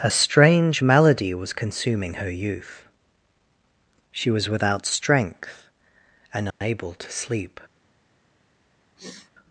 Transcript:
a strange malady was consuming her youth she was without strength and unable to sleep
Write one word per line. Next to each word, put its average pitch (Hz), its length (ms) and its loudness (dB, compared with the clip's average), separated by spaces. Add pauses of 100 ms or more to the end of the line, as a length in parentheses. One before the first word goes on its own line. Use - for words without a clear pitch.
a 117 60 0
strange 160 720 4
malady 131 540 4
was 92 200 -8
consuming 104 600 -4
her 98 140 -8
youth 92 540 -8 (1300)
she - 180 -4
was 107 180 0
without 101 380 -2
strength - 840 -4 (640)
and 104 120 -4
unable 101 460 -6
to - 180 -16
sleep - 480 -8 (1900)